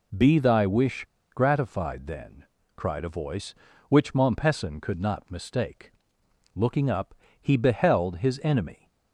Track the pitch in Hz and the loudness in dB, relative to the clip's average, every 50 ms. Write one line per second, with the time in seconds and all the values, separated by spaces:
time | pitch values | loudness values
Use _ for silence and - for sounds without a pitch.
0 | _ _ - 98 120 139 160 156 131 127 113 110 104 95 98 117 135 127 - - | _ _ 0 4 4 6 6 6 4 4 4 4 2 2 2 2 2 0 -2 -8
1 | - _ _ _ _ _ _ - 127 139 147 143 131 - - 98 85 71 64 65 | -16 _ _ _ _ _ _ 0 0 2 2 0 -2 -4 -4 -6 -6 -6 -8 -10
2 | 67 69 80 69 58 50 52 71 - _ _ _ _ _ _ - - 92 73 73 | -10 -10 -10 -10 -12 -16 -20 -20 -20 _ _ _ _ _ _ -6 -6 -6 -4 -4
3 | 78 82 80 87 76 69 76 104 - - - _ _ _ _ _ _ _ 135 147 | -8 -8 -8 -8 -8 -6 -8 -8 -10 -12 -18 _ _ _ _ _ _ _ 2 2
4 | 143 - - 131 131 131 110 - - 156 147 - - 82 73 78 - - 98 85 | 2 2 0 2 2 2 0 0 0 -2 -2 -2 -6 -8 -8 -8 -6 -6 -6 -2
5 | 92 107 98 - _ _ 90 82 - - - 127 110 - - _ - _ _ _ | -2 -4 -4 -4 _ _ -14 -14 -12 -6 -4 -4 -4 -4 -8 _ -20 _ _ _
6 | _ _ _ _ _ _ _ _ _ _ _ 90 107 135 - 147 139 135 101 92 | _ _ _ _ _ _ _ _ _ _ _ -2 -2 0 0 0 0 0 0 -2
7 | 98 _ - _ _ _ _ _ _ - 139 123 113 131 110 - - 175 135 92 | -4 _ -12 _ _ _ _ _ _ 0 0 4 4 2 2 4 2 4 4 2
8 | 87 92 87 85 123 131 127 139 - 156 147 120 85 69 - _ _ _ _ _ | 0 -2 -4 -2 -2 -2 -2 0 -2 0 0 0 0 -4 -10 _ _ _ _ _
9 | _ _ | _ _